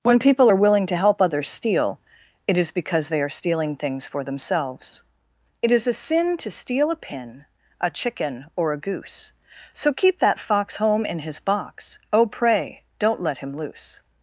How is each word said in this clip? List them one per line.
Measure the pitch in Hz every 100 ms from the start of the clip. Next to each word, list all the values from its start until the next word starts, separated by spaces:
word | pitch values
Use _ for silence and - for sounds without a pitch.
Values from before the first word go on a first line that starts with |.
When | 240 240
people | 269 269 240
are |
willing | 196 208 208 190
to |
help | 175 196 202
others | 180 147 143
steal | - 226 170 107 - _ _ _ _ -
it | 180
is | 170
because | 180 - 165 151
they | 156
are | 143
stealing | - 180 165 156
things | 143 143 135 -
for | 143
themselves. | 135 135 - 180 135 131 - - _ _ _ _ _ _
It | 233
is | 240 247
a |
sin | - - 320 349 349
to | 214
steal | - - 247 302
a |
pin, | 320 - 139 120 127 156 _ _ _
A | 175
chicken | - 240 - 151 131 143
or | - 160
a | 147
goose. | 196 170 - - - _ _ - -
So | - 302
keep | 269 370 -
that | 214 -
fox | - 202 202 -
home | 220 214
in | 220 170
his | 156 147
box. | - 202 151 - - - _
Oh, | 214
pray, | 233 - 233 208 139 - _ _
don't | 214 220
let | 175 139
him | 139
loose. | 143 147 - - - _ _